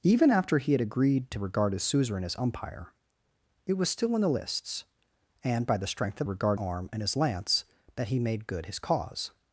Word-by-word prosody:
Even 240 - +7
after 185 -7 +4
he 145 +1 0
had 140 -3 +4
agreed 130 +3 +2
to 105 - -5
regard 100 +1 0
his 95 - -3
suzerain 120 -10 +1
as 85 - -3
umpire, 125 -2 -5 0.7
it 190 - +1
was 185 -3 +1
still 230 0 +1
in 220 - +2
the 190 - +4
lists, 130 -6 -3 0.6
and 120 -1 0
by 115 - +2
the 95 0 -6
strength 100 0 -3
of - - -2
regard 100 +1 0
arm 90 -2 -5
and 110 -1 -5
his 100 +2 0
lance, 145 - +2 0.3
that - - -3
he 130 -1 0
made 110 -2 -2
good 90 -4 -6
his - - -6
cause. - - -2
120 Hz, 210 wpm, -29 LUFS, 100-145 Hz, 0.7 s, Even